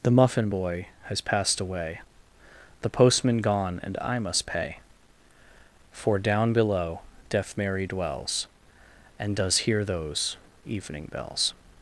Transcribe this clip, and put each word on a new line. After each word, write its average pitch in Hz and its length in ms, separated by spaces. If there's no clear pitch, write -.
The 123 80
Muffin 123 380
boy 92 380
has 101 100
passed - 400
away, 87 380
The - 80
Postman 123 540
gone 98 420
and 98 180
I 123 160
must 101 280
pay, - 300
For 104 240
down 107 360
below 95 460
Deaf 101 280
Mary 95 280
dwells, 85 600
And 104 160
does 95 220
hear 107 260
those 82 540
Evening 80 460
Bells. - 420